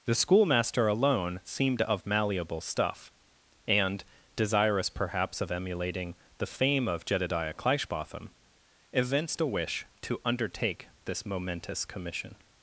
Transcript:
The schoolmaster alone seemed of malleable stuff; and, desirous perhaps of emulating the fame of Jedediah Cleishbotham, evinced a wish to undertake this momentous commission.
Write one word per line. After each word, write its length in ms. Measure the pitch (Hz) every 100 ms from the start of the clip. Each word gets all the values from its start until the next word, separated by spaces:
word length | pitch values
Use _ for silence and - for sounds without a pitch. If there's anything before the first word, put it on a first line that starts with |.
The 100 | -
schoolmaster 720 | 117 - 202 196 123 113 - 110
alone 540 | 110 139 120 87 90
seemed 380 | - - 135 123
of 260 | 92 98 101
malleable 540 | 104 104 95 82 80
stuff; 500 | - - 95 - - _ _ _ _ _ -
and, 360 | 104 95 98 - - _
desirous 540 | - 104 104 107 101 -
perhaps 520 | - 90 95 95 -
of 100 | 90
emulating 640 | 90 92 87 90 90 87 87 - _
the 100 | -
fame 400 | - 135 139 113
of 180 | 85
Jedediah 480 | - 95 87 85 80
Cleishbotham, 800 | - 123 143 - 78 78 - 95 _ _ _ _ _ _
evinced 480 | 135 123 139 160 -
a 60 | 151
wish 380 | 95 80 - - _
to 180 | - 120
undertake 640 | 120 120 113 - 110 85 - -
this 200 | - 92
momentous 600 | 104 95 92 85 - 85
commission. 520 | - 98 87 - 101 107 _ _